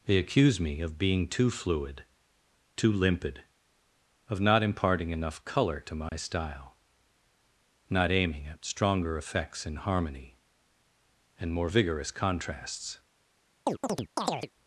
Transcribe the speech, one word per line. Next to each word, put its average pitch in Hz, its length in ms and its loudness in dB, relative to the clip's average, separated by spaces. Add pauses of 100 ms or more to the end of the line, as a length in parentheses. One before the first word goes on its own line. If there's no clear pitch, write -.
They 98 120 4
accuse 120 420 4
me 78 220 -2
of 80 160 -4
being 92 300 2
too 123 240 2
fluid, 71 520 -4 (720)
too 113 160 4
limpid, 92 520 0 (840)
of 98 100 -4
not 107 240 6
imparting 92 480 2
enough 80 340 -4
colour 85 360 0
to - 140 -10
my 78 200 -6
style, 76 600 -6 (1120)
not 90 220 4
aiming 80 360 0
at - 180 -14
stronger 92 520 0
effects - 480 -4
in 78 100 -6
harmony 76 600 -4 (1040)
and 82 140 -4
more 85 160 0
vigorous 82 440 2
contrasts. - 880 -6 (1700)